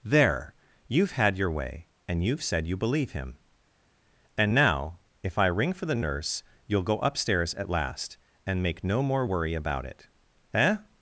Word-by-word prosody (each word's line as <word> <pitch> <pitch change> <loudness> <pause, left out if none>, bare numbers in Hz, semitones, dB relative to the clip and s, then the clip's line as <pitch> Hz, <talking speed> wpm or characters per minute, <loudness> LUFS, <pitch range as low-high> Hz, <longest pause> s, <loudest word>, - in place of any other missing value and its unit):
There! 150 0 +4 0.3
you've 180 - +3
had 100 -3 +3
your 95 -3 0
way, 75 +2 -6 0.2
and 85 -1 -1
you've 130 - 0
said 80 - -1
you 90 - -2
believe 125 +7 0
him; 65 -4 -9 1.0
and 105 +1 +4
now, 85 - +4 0.2
if 95 +1 -5
I 95 - +6
ring 145 - +2
for 185 0 -8
the 155 - +1
nurse, 75 -10 -2 0.2
you'll 100 -2 +1
go 105 +4 0
upstairs 100 - +1
at 100 0 -6
last, 80 -7 -3 0.3
and 95 -1 -1
make 85 -1 -2
no 100 +7 +1
more 135 -1 +1
worry 85 -8 -1
about 75 -5 -3
it 65 - -15 0.5
Eh?" 205 +6 +5
95 Hz, 175 wpm, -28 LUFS, 80-130 Hz, 1.0 s, I